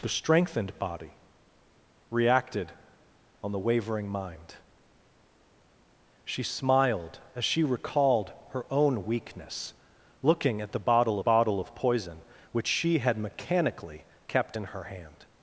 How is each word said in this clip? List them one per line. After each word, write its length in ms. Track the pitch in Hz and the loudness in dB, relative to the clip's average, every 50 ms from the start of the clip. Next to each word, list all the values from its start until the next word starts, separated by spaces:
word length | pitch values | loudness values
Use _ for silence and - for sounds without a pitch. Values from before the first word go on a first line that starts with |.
The 80 | - 110 | -4 -4
strengthened 680 | - - - - 160 170 180 - - 120 101 95 - - | -4 -4 2 4 4 4 4 2 -2 -4 -4 -4 -6 -6
body 320 | - 90 85 80 80 78 - _ _ _ _ _ _ _ _ _ _ _ _ _ _ _ _ _ _ _ | -6 -6 -6 -10 -12 -16 -18 _ _ _ _ _ _ _ _ _ _ _ _ _ _ _ _ _ _ _
reacted 640 | 117 120 117 117 127 131 127 - - 107 90 85 - - - _ _ _ _ _ _ _ _ _ _ _ - | 2 4 6 6 6 4 2 0 -4 -4 -4 -6 -12 -20 -20 _ _ _ _ _ _ _ _ _ _ _ -6
on 80 | 104 | -4
the 80 | 101 98 | -4 0
wavering 500 | 95 117 117 120 104 110 110 107 104 101 | 0 2 2 2 0 -2 -4 -4 -4 -4
mind. 460 | 101 98 95 90 85 78 80 - - - _ _ _ _ _ _ _ _ _ _ _ _ _ _ _ _ _ _ _ _ _ _ _ _ _ _ _ _ _ _ _ _ _ | -4 -4 -4 -6 -10 -14 -16 -20 -20 -20 _ _ _ _ _ _ _ _ _ _ _ _ _ _ _ _ _ _ _ _ _ _ _ _ _ _ _ _ _ _ _ _ _
She 180 | - - - 117 | -10 -6 -6 -6
smiled 760 | - - - 135 131 131 135 135 131 110 90 82 82 - - - - - | -6 -6 -4 2 4 4 6 6 4 2 -2 -4 -8 -14 -18 -20 -14 -8
as 100 | 127 113 | -6 -4
she 180 | - - 160 160 | -2 0 0 2
recalled 720 | 139 127 - - - - 147 139 135 127 113 101 - - - - - | 2 0 -2 -4 -2 0 2 4 4 4 2 0 -4 -12 -20 -20 -8
her 160 | - 131 120 - | -8 -8 -6 -2
own 340 | 135 143 151 143 131 107 90 | 2 2 4 4 2 0 -2
weakness, 680 | 104 117 117 - - - 92 80 - - - - - - _ _ _ _ _ _ _ _ _ - | -2 -2 -2 -4 -8 -14 -14 -14 -12 -12 -10 -10 -12 -14 _ _ _ _ _ _ _ _ _ 2
looking 360 | 143 170 - - 135 110 104 | 2 2 4 2 0 0 0
at 120 | 107 101 | -6 -4
the 80 | - - | -6 -2
bottle 400 | - 123 117 117 123 117 104 101 | 2 4 4 4 4 2 0 2
bottle 420 | 92 117 113 113 117 110 101 95 | 2 4 4 4 4 2 0 -2
of 160 | 90 - - | -4 -6 -6
poison 460 | - - 127 120 117 92 87 80 80 - - - - - - | -2 0 2 2 0 -2 -6 -12 -14 -18 -20 -20 -20 -20 -4
which 160 | - 117 - | -4 -2 -2
she 320 | - - - - 170 170 143 | 0 -2 0 0 2 0 2
had 180 | 113 127 113 | 2 2 0
mechanically 880 | 107 107 101 - - - - 175 180 160 127 - - - 82 78 78 - - - _ _ | 0 -4 -6 -8 -10 -4 0 0 2 2 0 -2 -4 -12 -12 -14 -16 -18 -20 -20 _ _
kept 300 | - - 131 - - - | -2 0 0 0 0 -6
in 100 | 113 101 | -8 -8
her 200 | 92 - 98 87 | -8 -10 -12 -10
hand. 400 | - 98 92 82 78 76 _ - _ _ _ | -10 -12 -12 -14 -16 -20 _ -20 _ _ _